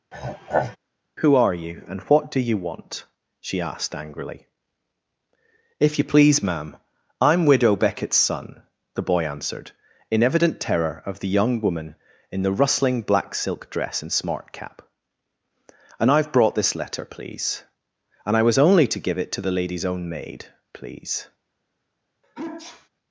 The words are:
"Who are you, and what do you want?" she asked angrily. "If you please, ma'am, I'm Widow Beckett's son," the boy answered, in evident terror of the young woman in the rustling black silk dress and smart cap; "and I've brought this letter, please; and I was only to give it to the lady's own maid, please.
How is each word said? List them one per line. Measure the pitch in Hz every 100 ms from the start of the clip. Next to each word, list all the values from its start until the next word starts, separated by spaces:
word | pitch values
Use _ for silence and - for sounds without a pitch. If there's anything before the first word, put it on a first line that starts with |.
| _ 71 67 - - 73 120 - _ _ _ -
"Who | 151
are | 135 113
you, | 87 82 85 -
and | 98
what | - 151 151
do | 135
you | 120 107
want?" | 87 - - - - _ _ _
she | - 92
asked | 85 - -
angrily. | 76 76 73 71 71 _ _ _ _ _ _ _ _ _ _ _ _ _ _
"If | 147 147
you |
please, | - 151 147 135
ma'am, | 98 82 76 - _ _ _ _
I'm | 135 175
Widow | 156 131 117
Beckett's | 101 104 - 101 -
son," | - 78 - - _ _ _
the | -
boy | 90 87
answered, | 78 71 - - - _ _ _ _
in | 110
evident | 120 160 165 -
terror | - 87 80 78
of | - 92
the | 98
young | 98 113 117
woman | 107 82 80 - _ _ _
in | 95
the | 95
rustling | 98 139 - 131 123
black | 110 101 -
silk | - 98 87 -
dress | 85 65 -
and | 80
smart | - 87 78 -
cap; | - - - _ _ _ _ _ _ _ _ _ _ _ -
"and | 120
I've | 147 151
brought | 131 110
this | 107 104
letter, | 82 76 -
please; | - - - - - - _ _ _ _ _ _ 101
and | 110
I |
was | 117 117
only | 156 190 131
to | 92
give | 87 85
it | -
to | -
the | 95
lady's | 92 90 87 92
own | 90 87
maid, | 80 67 - - _ _
please. | - 64 - - - - _ _ _ _ _ _ _ _ _ _ - 330 - - - _ _ _